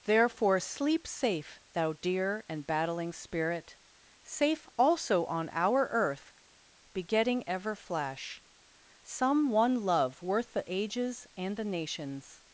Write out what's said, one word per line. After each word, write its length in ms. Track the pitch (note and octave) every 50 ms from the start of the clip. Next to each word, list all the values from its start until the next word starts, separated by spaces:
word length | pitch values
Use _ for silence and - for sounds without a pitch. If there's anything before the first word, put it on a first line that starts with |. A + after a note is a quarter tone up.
| -
Therefore 560 | - G#3+ A3 A#3 A#3+ - - A#3 G3 F#3+ F#3
sleep 460 | - - - - C#4+ D4 D#4 E4 -
safe, 520 | - - - - A#3 F#3 D#3 - - - - _ _ -
thou 200 | F3 E3 D#3+ D#3
dear 500 | - - F3+ F#3 F#3 F#3+ G3 G#3 A3 - -
and 160 | D#3+ D3+ C#3
battling 480 | - D#3 D#3 D#3+ E3+ E3+ E3+ E3+ E3+ E3
spirit, 640 | - - - - E3 D#3+ E3 E3+ E3 - - - _ _ _ _ - _ - _ _ _
Safe 460 | - - - D4 D4+ D#4+ - - - -
also 480 | - B3 D4 E4+ D#4 - - G#3+ F3 E3
on 240 | - E3 E3 D#3+ -
our 360 | - D#3+ F3 G3 A#3+ C4+ C4 -
earth, 420 | - A#3 G3+ D3 C#3 - - - - - - _ - - _ _ _ _ _ - -
begetting 540 | F#3+ F3 - G#3+ A3 A3+ B3 B3 B3 -
ever 280 | - F#3 F#3 F#3+ G#3+ G#3+
flash 680 | - - - F3+ D#3+ D3 C3+ C3+ - - - - - _ - _ _ _ _ _ _ _ - - - _
Some 460 | - - - B3+ C4 C#4+ D4+ D4+ C4+
one 340 | G#3+ G#3+ A3+ B3 B3+ A#3+ G#3
love 360 | F#3+ F3 D#3 C3+ B2+ C3+ -
worth 320 | F3 F3+ G3 A3 A#3+ - -
the 100 | G3+ -
ages 600 | - F#3 F#3+ G#3+ G#3 - B3 B3 B3 A#3+ - - - -
and 180 | - F#3 F#3+ G3+
the 60 | A3 A3
nations! 760 | G#3 F#3+ E3+ D#3+ D#3 - - D3+ C#3 C#3 C#3 - - - - - _